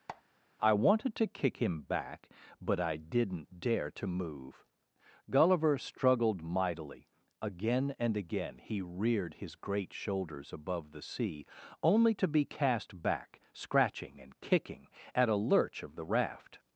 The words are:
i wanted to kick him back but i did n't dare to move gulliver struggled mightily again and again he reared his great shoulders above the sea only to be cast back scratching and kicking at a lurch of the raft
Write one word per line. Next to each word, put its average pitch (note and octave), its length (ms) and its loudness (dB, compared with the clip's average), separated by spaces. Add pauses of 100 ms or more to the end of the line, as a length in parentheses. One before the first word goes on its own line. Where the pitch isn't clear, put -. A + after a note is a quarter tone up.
(640)
i A2 120 6
wanted F#3+ 400 2
to A3 120 0
kick - 300 -2
him F2 240 0
back D2 480 -6 (320)
but F#2+ 180 0
i E2 180 0
did F#2 360 -2
n't E2+ 280 -10
dare G2 320 -2
to - 140 -6
move D#2 600 -6 (640)
gulliver D3+ 480 4
struggled A2+ 640 2
mightily E2 640 -2 (320)
again A2+ 580 -2
and A#2 160 0
again F2 440 -4
he G2+ 240 -4
reared F#2 520 0
his F2 200 -10
great G2+ 360 -4
shoulders F2 600 -4
above D#2+ 380 -6
the D2+ 100 -12
sea D#2+ 460 -6 (360)
only A3+ 300 6
to G3+ 160 0
be D3+ 160 4
cast A#2 580 -2
back E2 380 -2 (140)
scratching - 680 -2
and C2 220 -18
kicking - 480 0 (240)
at B2 160 4
a G#2+ 60 4
lurch B2 480 2
of D2+ 120 -12
the D#2+ 100 -6
raft G#2 520 -2 (200)